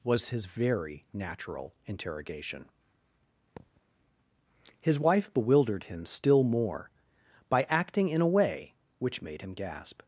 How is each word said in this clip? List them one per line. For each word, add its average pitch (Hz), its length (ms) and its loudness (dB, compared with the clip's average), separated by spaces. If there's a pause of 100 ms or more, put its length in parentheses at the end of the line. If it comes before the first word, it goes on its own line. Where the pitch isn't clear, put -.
was 120 260 2
his 113 180 -4
very 95 580 -4 (100)
natural 82 600 -8 (120)
interrogation. 76 800 -8 (2250)
His 151 180 2
wife 175 340 2
bewildered 117 520 4
him 85 200 -10
still 139 380 4
more 117 480 0 (580)
by 127 200 4
acting 180 400 0
in 160 120 2
a 170 60 6
way 170 480 2 (240)
which 127 240 -4
made 78 200 -10
him 95 140 -10
gasp. 85 540 -10